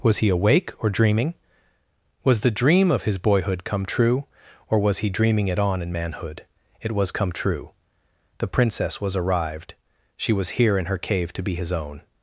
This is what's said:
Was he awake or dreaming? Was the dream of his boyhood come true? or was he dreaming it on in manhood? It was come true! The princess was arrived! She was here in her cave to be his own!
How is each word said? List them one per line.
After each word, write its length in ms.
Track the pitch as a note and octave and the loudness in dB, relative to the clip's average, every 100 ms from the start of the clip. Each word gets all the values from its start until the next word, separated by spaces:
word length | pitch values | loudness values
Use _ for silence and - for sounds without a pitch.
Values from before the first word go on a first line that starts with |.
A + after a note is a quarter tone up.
Was 160 | A#2 G#2 | 4 4
he 100 | G#2+ | 2
awake 420 | F2+ G#2 D3+ - - | 4 4 2 0 -4
or 100 | G#2+ | -2
dreaming? 460 | G2 A2 G#2+ C#3+ - _ _ _ _ _ _ _ _ | 2 2 2 -2 -8 _ _ _ _ _ _ _ _
Was 180 | C#3 A#2 | 0 2
the 100 | B2+ | 2
dream 400 | G#2+ C3 F3+ F#3+ | 2 2 4 4
of 120 | B2+ | 2
his 140 | - F#2+ | 0 0
boyhood 460 | A2 G2+ F#2 F2+ | 2 2 0 -4
come 220 | - G2 | -4 -4
true? 400 | F#2+ - A#2 B2+ - _ - - _ | -2 2 2 2 -4 _ -20 -20 _
or 80 | G#2+ | 0
was 200 | G#2 F#2+ | 2 0
he 100 | G#2+ | -2
dreaming 400 | F#2 A2+ A2 G2 | 0 0 2 0
it 100 | F2+ | 0
on 220 | G2+ F#2 | 0 -2
in 120 | F2 | -4
manhood? 540 | F2 E2+ - D#2+ D2+ - _ _ _ | -4 -6 -6 -10 -12 -20 _ _ _
It 120 | A2 | -6
was 180 | G#2 F#2+ | -2 -2
come 220 | - F#2 | 0 -2
true! 380 | - G2+ D#2 - _ _ _ _ _ _ _ | -2 -2 -2 -8 _ _ _ _ _ _ _
The 100 | G#2 | -2
princess 540 | - A#2+ - F2+ - | 0 0 0 -4 -2
was 160 | G2+ F#2+ | -4 -2
arrived! 580 | F2+ F2+ D#2+ D#2 - - _ _ _ | 0 0 -2 -8 -14 -20 _ _ _
She 160 | _ - | _ -2
was 200 | G2+ F#2 | 0 0
here 260 | - A#2 G2 | 2 2 2
in 80 | |
her 140 | E2+ F#2+ | -2 -4
cave 340 | - G2 E2+ | -2 -2 -2
to 100 | - | -4
be 120 | F#2+ | -4
his 180 | E2+ E2+ | -4 -2
own! 300 | F2 D2+ D2 _ _ | -4 -6 -12 _ _